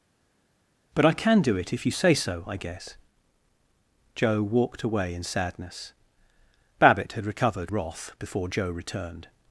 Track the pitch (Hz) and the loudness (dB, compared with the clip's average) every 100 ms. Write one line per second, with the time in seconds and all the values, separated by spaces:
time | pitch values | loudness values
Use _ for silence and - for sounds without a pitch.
0 | _ _ _ _ _ _ _ _ _ - | _ _ _ _ _ _ _ _ _ 4
1 | 151 160 220 220 135 95 87 120 - - | 4 4 4 6 6 0 -2 -2 -2 2
2 | 185 143 - 87 92 98 87 85 - - | 4 4 0 -6 -6 -8 -8 -10 -14 -20
3 | _ _ _ _ _ _ _ _ _ _ | _ _ _ _ _ _ _ _ _ _
4 | _ - 117 107 104 120 120 - 117 107 | _ -2 0 2 2 2 2 -2 -4 -2
5 | 90 87 87 98 90 - 90 - - _ | -4 -6 -6 -4 -4 -6 -14 -14 -18 _
6 | _ _ _ _ _ _ _ _ 147 98 | _ _ _ _ _ _ _ _ 6 6
7 | - 120 104 - 120 98 85 104 80 - | 0 -6 -8 -2 -2 -2 -4 -4 -4 -10
8 | - - 101 104 90 110 92 85 - 101 | -16 -14 -8 -6 -4 -4 -4 -6 -8 -8
9 | 87 85 - _ _ | -8 -12 -18 _ _